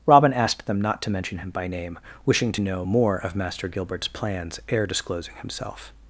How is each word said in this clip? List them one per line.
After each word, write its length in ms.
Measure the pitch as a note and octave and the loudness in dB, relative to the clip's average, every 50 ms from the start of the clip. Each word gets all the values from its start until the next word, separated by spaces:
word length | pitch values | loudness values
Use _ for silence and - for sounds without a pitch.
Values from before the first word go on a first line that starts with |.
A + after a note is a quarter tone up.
| _ | _
Robin 280 | - D3 C#3+ D3 C3+ C3 | 10 10 10 10 8 4
asked 320 | B2 A2+ A2 - - - | 4 0 0 0 -4 -4
them 160 | - G#2 G2+ | -2 -2 0
not 200 | G2+ G#2+ - - | 0 0 -2 -2
to 80 | - A2+ | -2 -2
mention 300 | G2+ F#2 F#2 - G2+ F2 | -2 -2 -2 -6 -8 -8
him 120 | F#2 F#2+ | -8 -6
by 160 | E2+ F#2 F#2 | -6 -4 -4
name, 320 | F2+ F2+ F2+ E2+ F2 E2 - - - - - - | -4 -4 -6 -6 -8 -10 -12 -16 -20 -20 -2 2
wishing 260 | C3+ C3 - C3 A2+ | 2 2 4 2 0
to 100 | G2+ - | 0 0
know 260 | G2+ F#2+ F#2+ F#2 | 0 0 -2 -2
more 340 | F2+ F#2 G2+ A#2+ A#2+ G#2 F#2+ | -2 2 2 4 4 4 2
of 180 | F2+ - F#2 F2 | 0 -2 -4 -4
Master 340 | G2 F#2 F2 - - - F#2 | -2 -4 -4 -4 -6 -8 -6
Gilbert's 400 | F#2 G2+ F#2 F2+ F#2 F2 - - | -4 -6 -6 -4 -6 -6 -6 -8
plans 520 | - - - G#2+ G2 F2+ E2+ E2+ - - - - | -6 -6 -4 -4 -4 -4 -6 -8 -10 -12 -6 -2
ere 180 | B2+ A2 G#2 | -2 0 0
disclosing 480 | F2+ F#2 - - - F#2 E2+ E2+ - - - | 0 -2 -4 -4 -4 -6 -6 -8 -10 -14 -12
himself. 520 | - - - - - G2+ - - - - - - - | -12 -10 -10 -8 -10 -10 -10 -12 -16 -20 -20 -20 -20